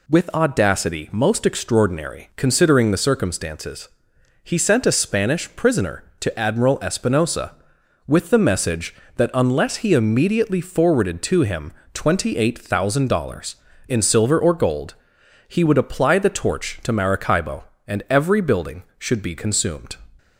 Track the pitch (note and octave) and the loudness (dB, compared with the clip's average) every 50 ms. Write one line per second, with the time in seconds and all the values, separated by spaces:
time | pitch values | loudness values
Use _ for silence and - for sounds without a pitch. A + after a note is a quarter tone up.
0 | _ - D3 E3+ F3+ - - D#3+ D#3+ D3+ C3+ - G#2 G2+ F#2+ - - F2+ E2+ D#2 | _ 2 2 2 2 2 0 0 0 0 2 2 2 2 2 0 -2 -4 -6 -6
1 | D2+ - - G#2 C3 F3+ A3+ - - F#3+ - - - - A#2 A2 G#2+ F#2+ F2+ D#2 | -10 -6 -2 0 2 2 0 0 -2 -4 -4 -4 -4 2 4 4 4 2 0 -6
2 | D2 C#2 - D2+ - _ _ - - C3 B2 - F3 D#3+ C#3+ B2+ A#2 G#2+ G2 - | -8 -10 -12 -14 -20 _ _ -2 0 0 4 4 4 6 6 4 4 2 0 0
3 | - C#3 C3 - G#2 F2+ E2+ - - D#2+ D#2 - - - C#2 - - - _ _ | 0 0 0 0 -2 -4 -4 -6 -8 -10 -10 -10 -12 -12 -12 -14 -18 -20 _ _
4 | _ _ _ _ _ _ _ _ _ - F3 E3 - - G3+ B3+ - G3 - - | _ _ _ _ _ _ _ _ _ -4 -2 -2 2 2 2 2 2 0 0 0
5 | - - - G2+ G2 A2 D3+ F3 - - _ - - B3 B3+ F3+ G2 D#2 - - | -4 -2 -2 -2 0 0 -2 -4 -6 -12 _ 0 0 0 0 0 -4 -4 -6 -12
6 | - - _ _ - - - A2 A2 A2 A2 A#2 A#2+ C3 C#3 - - F#2+ - - | -18 -20 _ _ -6 -6 -4 -2 -4 -2 0 2 2 2 2 0 -4 -8 -8 -4
7 | - B2 B2+ D3 E3+ - - D2 B1 - - _ _ _ _ _ _ _ _ _ | -2 0 2 2 0 0 -2 -6 -8 -8 -14 _ _ _ _ _ _ _ _ _
8 | _ - C#3 F3 - - A#3+ A3+ G3+ B2+ F#2+ - - F#2+ E2 E2 E2+ - - - | _ 0 0 0 2 2 2 4 4 4 2 0 -2 -4 -4 -4 -6 -12 -12 -16
9 | - - _ - A#2+ - - B2+ B2+ B2+ B2+ D3 G#3 C4 - - - G#3 F3 B2 | -20 -14 _ 0 0 0 2 0 0 2 2 0 0 -2 -4 -4 0 2 2 4
10 | A2 G#2+ A2 B2 D3+ G3+ A3 A3+ G#3+ - F#3+ F3+ D#3+ - - - E3 F3 D#3 B2 | 4 2 2 2 2 2 2 0 0 0 -2 -4 -4 -2 0 2 2 4 4 2
11 | G2+ F2+ E2+ F2 - - F#3 F3+ C#3+ G2+ F2+ D#2 D2 D#2 - - _ _ _ - | 2 0 -4 -6 -4 0 0 2 2 0 -2 -6 -8 -12 -16 -18 _ _ _ -2
12 | - D3+ D#3+ F#3+ - A2+ - - A2 A#2 A#2+ - - - - F2 F#2+ G#2 G#2 C#3 | 0 0 0 0 -2 -4 -2 0 0 0 -2 -4 -6 -4 -2 0 0 0 0 0
13 | C3+ A#2+ G2+ F2 C#2+ C2+ - - - - - _ _ _ - - - - B2+ A2+ | 0 0 0 -2 -2 -8 -12 -12 -14 -14 -16 _ _ _ -20 -20 -8 -4 -2 0
14 | - - - A2+ A2 B2 D#3 D#3+ - E3+ E3+ E3 A#2 F2 D2+ D2 C#2+ D2+ - _ | 0 2 4 4 4 4 2 2 2 2 2 2 0 0 0 -2 -8 -12 -16 _
15 | _ _ _ _ _ _ _ _ _ _ - F3 E3+ D3+ D3 C3 A#2+ - - - | _ _ _ _ _ _ _ _ _ _ 0 2 4 4 4 4 2 0 -2 0
16 | C#3 C3+ E3+ G3 G3 F#3+ - - - G#2 D2+ C2+ - - - - - - A2+ G#2 | 2 2 2 4 2 0 -2 0 -2 -2 -2 -2 -6 -10 -12 -8 -4 -2 -2 0
17 | F#2+ F#2+ G2 - - - G#2 F2 D#2+ D2 C#2 D2 - _ _ _ _ - G#2 G2+ | 0 0 0 -2 0 0 0 0 0 -4 -10 -10 -12 _ _ _ _ -8 -8 -8
18 | - _ C3 C#3 D3+ F3 G#3 G#3+ F#3 D3 A2 F2+ D#2 C#2+ - F2 - _ _ _ | -4 _ 0 0 2 2 0 0 2 0 0 0 -2 -6 -12 -16 -20 _ _ _
19 | - - B2+ G#2 F#2+ F2+ E2 - - G#2+ G#2 - - G2 D#2 C#2 - - - - | -4 -4 -4 -2 -2 -8 -8 -6 -4 -4 -2 -2 -4 -4 -6 -8 -14 -16 -18 -18
20 | - - - - _ _ _ | -18 -20 -20 -20 _ _ _